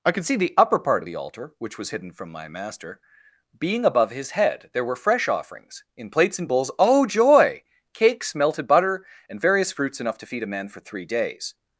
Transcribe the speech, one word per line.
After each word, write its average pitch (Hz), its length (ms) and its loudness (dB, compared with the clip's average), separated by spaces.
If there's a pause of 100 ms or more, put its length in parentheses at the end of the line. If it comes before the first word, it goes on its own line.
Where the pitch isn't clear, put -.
I 180 80 4
could 175 140 -6
see 269 100 0
the 185 220 -2
upper 214 220 4
part 110 240 0
of 82 40 -12
the 85 100 -10
altar 80 420 -10
which 113 200 -10
was 104 120 -8
hidden 92 220 -10
from 85 180 -14
my 80 180 -14
Master, 90 540 -12 (560)
being 214 260 -2
above 120 280 2
his 127 200 -10
head. - 420 -2
There 123 120 -2
were 123 100 -4
fresh 226 320 0
offerings - 560 -8 (140)
in 110 120 -14
plates 185 300 0
and 170 80 -6
bowls 131 320 0
Oh! 254 260 6
joy! 220 580 4 (300)
Cakes, 233 420 0
melted 147 320 0
butter, 185 380 2 (220)
and 104 120 -14
various 185 320 2
fruits - 280 -4
enough 117 200 -4
to 107 60 -14
feed 120 180 -8
a 107 40 -6
man 101 220 -8
for 101 120 -16
three 92 260 -12
days! 107 480 -6 (260)